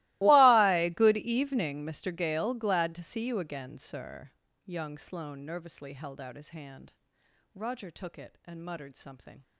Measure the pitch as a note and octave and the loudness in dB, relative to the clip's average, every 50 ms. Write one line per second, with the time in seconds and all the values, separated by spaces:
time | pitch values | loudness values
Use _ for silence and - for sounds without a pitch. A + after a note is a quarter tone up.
0 | _ _ _ _ F#3+ G3+ C4 C#4 C4+ B3+ A#3+ A3+ G#3 G3 F3+ E3+ E3+ F3 E3+ - | _ _ _ _ 6 8 10 12 10 10 10 8 6 6 4 2 2 0 2 6
1 | A3 A3 G#3+ G#3+ - A#3 A#3 B3 C#4+ C#4 C#4+ A#3+ F3 D3 C#3 D3 D3 D#3 D3+ - | 6 6 6 4 0 -2 0 0 0 0 0 -2 -2 -2 -4 -6 -6 -6 -8 -6
2 | - F#3+ E3+ E3 F3 D#3+ D#3 D#3 E3+ A3+ B3+ A#3 A3 G#3 F#3+ F3 E3 E3 E3 F3+ | -6 -6 -4 -2 -2 0 0 0 -2 -2 -4 -2 0 0 2 2 0 -2 -4 -10
3 | E3+ - - A3+ A3+ B3+ B3 G3+ E3+ D3+ D3 C#3 C3 B2+ - - - - - C3+ | -12 -8 -6 -4 -4 -2 -2 -4 -4 -4 -8 -10 -10 -10 -12 -12 -12 -10 -10 -10
4 | B2+ - C#2 - - C3+ _ _ _ _ _ _ _ - F3 E3+ D#3 D3 D3 D3+ | -10 -10 -12 -14 -16 -18 _ _ _ _ _ _ _ -10 -8 -8 -6 -8 -10 -12
5 | - - - E3+ D#3 D3 C#3+ C#3 C#3 D3+ E3 F3 E3 E3+ - - D3 C#3 C#3 C3 | -12 -10 -10 -8 -8 -8 -10 -10 -10 -10 -10 -10 -10 -12 -16 -14 -14 -14 -12 -12
6 | D#3 C#3+ C#3 C3+ C3 B2+ B2 C#3 D3 - - E3 C#3+ C#3 C3+ C3 B2+ C3+ _ _ | -12 -12 -10 -10 -12 -12 -12 -14 -16 -14 -14 -14 -14 -14 -16 -18 -20 -20 _ _
7 | _ _ _ _ _ _ _ _ _ _ _ F#3 G#3+ A#3+ B3+ A#3+ G3+ F3 _ - | _ _ _ _ _ _ _ _ _ _ _ -10 -8 -8 -8 -8 -10 -14 _ -10
8 | G3 E3+ - - C3 - _ _ _ - E3+ E3 E3 F3 F3 - C#3+ C#3 C3+ - | -12 -12 -12 -12 -16 -16 _ _ _ -14 -14 -10 -8 -8 -8 -10 -10 -14 -16 -16
9 | - D3 C3 B2 _ - A2 C3 C3+ _ _ | -16 -18 -18 -16 _ -20 -20 -20 -20 _ _